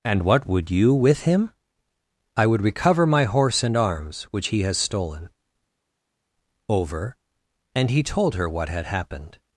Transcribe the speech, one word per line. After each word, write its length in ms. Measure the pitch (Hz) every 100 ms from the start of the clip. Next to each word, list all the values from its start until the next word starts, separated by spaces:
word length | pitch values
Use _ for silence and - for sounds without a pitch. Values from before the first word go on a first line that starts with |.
And 200 | 117 101
what 240 | 90 135 -
would 240 | 92 85
you 220 | 90 113
with 300 | 139 127 151
him? 280 | 160 185 220 _ _ _ _ _ _ _ _
I 120 | - 110
would 140 | 113
recover 440 | 104 - 175 170
my 200 | 165 147
horse 380 | 131 135 135 -
and 140 | 120 117
arms 460 | 107 80 78 - -
which 160 | 104 -
he 140 | 110
has 160 | 95 92
stolen; 520 | - 104 85 76 82 _ _ _ _ _ _ _ _ _ _ _ _ _ -
over 480 | 101 82 78 110 - _ _ _ _ _
and 160 | 127 131
he 140 | 139
told 320 | 143 - 190 90
her 140 | 87
what 200 | 82 80
had 160 | 85 80
happened. 520 | 95 87 73 78 - _